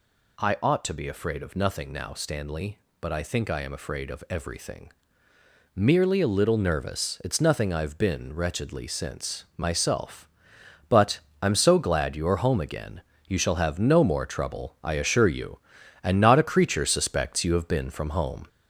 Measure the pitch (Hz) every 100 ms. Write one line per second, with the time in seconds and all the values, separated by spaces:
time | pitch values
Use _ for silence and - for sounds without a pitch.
0 | _ _ _ - 104 - 131 147 - 73
1 | 71 - 85 71 71 90 98 - 69 69
2 | 58 - - 73 73 76 101 - _ _
3 | 80 78 78 120 104 78 69 69 - 71
4 | 69 69 - 90 - - - - - _
5 | _ _ _ _ _ _ _ 92 107 175
6 | 185 190 147 98 104 113 90 76 - -
7 | - - 92 - 160 147 101 82 76 78
8 | 104 69 64 76 87 - 69 67 60 -
9 | 71 - - - - - 82 85 - 120
10 | - - - _ _ - - - _ 110
11 | 104 - _ _ 98 104 - 180 123 80
12 | 71 73 80 95 120 120 71 53 52 55
13 | _ _ _ 92 - 90 80 76 117 165
14 | 123 71 64 - 69 - 64 _ - 76
15 | 71 123 104 64 50 - _ - - _
16 | 92 95 110 135 156 - 180 - 71 -
17 | - 73 65 - 87 85 82 80 69 -
18 | 76 80 69 52 - _